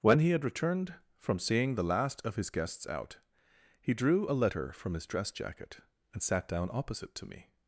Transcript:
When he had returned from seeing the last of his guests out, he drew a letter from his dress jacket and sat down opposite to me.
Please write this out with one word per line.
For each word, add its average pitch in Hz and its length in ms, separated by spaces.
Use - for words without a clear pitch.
When 110 160
he 160 140
had 165 120
returned 175 520
from - 220
seeing 123 380
the 101 80
last 98 420
of 107 100
his 98 140
guests - 380
out, - 320
he 127 100
drew 151 340
a 139 140
letter 87 320
from 90 220
his 80 120
dress 95 280
jacket - 480
and - 100
sat 92 240
down 87 260
opposite - 440
to - 80
me. - 240